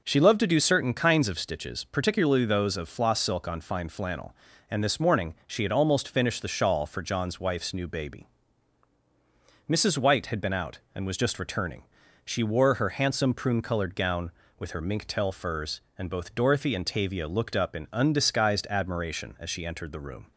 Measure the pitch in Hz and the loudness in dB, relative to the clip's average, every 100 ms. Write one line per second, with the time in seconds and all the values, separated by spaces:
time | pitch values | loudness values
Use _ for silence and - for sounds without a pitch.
0 | - 139 175 220 208 160 - 185 127 117 | 2 6 6 6 4 4 4 2 2 2
1 | 165 160 113 85 - 78 69 60 - - | 4 4 2 -2 -6 -8 -8 -10 -4 0
2 | 139 208 156 135 113 104 101 92 82 - | 0 2 4 4 4 2 2 -2 -6 0
3 | 113 - - 90 - 82 - 92 82 - | 2 2 0 -2 -4 -8 -4 -4 -4 -4
4 | 92 78 50 - - - _ 107 104 - | -4 -4 -8 -18 -20 -20 _ -2 0 2
5 | 165 147 82 - - - 98 117 156 143 | 2 2 0 -10 -10 -4 0 2 4 2
6 | - 135 123 - 98 - 104 80 76 - | 2 0 0 -2 -6 0 2 2 -2 -6
7 | 85 95 90 - 92 87 - 92 87 82 | -2 -2 -2 -2 -2 -2 -4 -6 -6 -6
8 | 73 - - _ _ _ _ _ _ _ | -6 -10 -18 _ _ _ _ _ _ _
9 | _ _ _ _ _ _ - 160 208 143 | _ _ _ _ _ _ -2 2 2 4
10 | 127 135 - 107 98 92 78 - _ - | 4 4 0 -4 -2 -2 -4 -10 _ -6
11 | 95 92 120 - 90 - 90 64 - _ | -4 0 -2 -2 -6 -2 -4 -6 -20 _
12 | _ _ - - 110 113 135 117 101 - | _ _ -8 -2 0 4 4 4 0 0
13 | 139 - 131 120 135 117 - 113 95 92 | -2 2 0 0 0 0 0 0 0 0
14 | 92 87 87 _ _ _ 90 87 85 107 | 0 0 -4 _ _ _ -8 -4 -2 -4
15 | - - 98 - 90 80 78 - _ - | -2 -2 -2 -2 -4 -4 -6 -10 _ -10
16 | 92 90 - - 123 143 147 95 85 113 | -6 -6 -6 0 2 2 0 -2 -2 -2
17 | 98 95 78 98 110 104 87 82 73 107 | -2 -2 -2 -2 -2 -2 -2 -4 -6 0
18 | 143 147 - 117 107 104 - 101 90 87 | 2 2 0 2 2 0 -2 -2 -2 -4
19 | 85 76 55 - 76 - 85 82 80 76 | -4 -6 -10 -12 -10 -6 -6 -8 -8 -8
20 | 71 62 - | -10 -12 -16